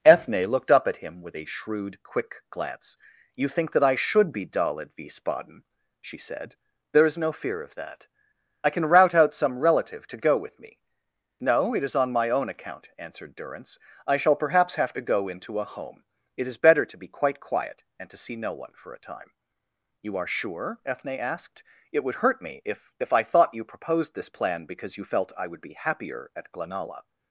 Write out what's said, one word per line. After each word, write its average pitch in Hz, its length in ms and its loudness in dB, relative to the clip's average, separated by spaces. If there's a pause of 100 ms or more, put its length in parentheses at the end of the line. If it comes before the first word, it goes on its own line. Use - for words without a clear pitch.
Ethne 123 420 8
looked 123 260 0
up 135 160 6
at 95 100 -2
him 87 240 -12
with 85 140 -14
a 78 100 -8
shrewd, 101 560 -6
quick - 480 -6
glance. - 480 -8 (380)
"You 131 120 -2
think 160 260 -2
that 139 100 6
I 135 120 6
should 185 360 4
be 101 140 -4
dull 78 340 0
at 73 160 -12
Wiesbaden," 73 680 -8 (360)
she - 180 -12
said. - 380 -8 (360)
"There 156 140 8
is 156 140 0
no 160 120 -2
fear 104 300 -6
of 71 140 -14
that. - 320 -12 (560)
I 147 80 4
can 165 160 -2
rout 180 260 8
out 156 200 6
some 127 260 -2
relative 139 480 2
to 120 100 -8
go 143 200 2
with - 220 -8
me." - 200 -20 (600)
"No; 135 360 2
it 160 80 0
is 139 120 -4
on 131 160 2
my 117 200 0
own 127 180 0
account," - 480 -14
answered 82 380 -14
Durrance. 73 420 -12 (300)
"I 139 100 2
shall 143 180 4
perhaps 175 380 2
have 135 200 -2
to 135 80 -8
go 107 260 0
into 92 320 -6
a 104 60 -4
home. - 400 -14 (300)
It 123 120 -4
is 123 100 -10
better 151 280 6
to - 120 -18
be 90 100 -14
quite - 320 -2
quiet - 440 -6 (160)
and 92 100 -14
to - 80 -14
see - 180 -8
no 110 180 -6
one 65 200 -14
for - 200 -16
a - 120 -18
time." - 280 -14 (680)
"You 104 160 -6
are 90 100 -2
sure?" 107 560 -6
Ethne 127 360 -6
asked. - 440 -8 (280)
"It 147 120 -2
would 127 120 -4
hurt - 260 0
me 67 240 -12
if - 340 -6
if 127 140 0
I 113 80 6
thought 170 320 4
you 113 100 -6
proposed - 520 -4
this 92 140 -6
plan 87 360 -4
because 92 320 -10
you 98 80 -8
felt 95 320 -2
I 92 100 -6
would 85 140 -12
be 76 120 -16
happier 71 640 -6
at - 160 -12
Glenalla." 90 520 -8 (260)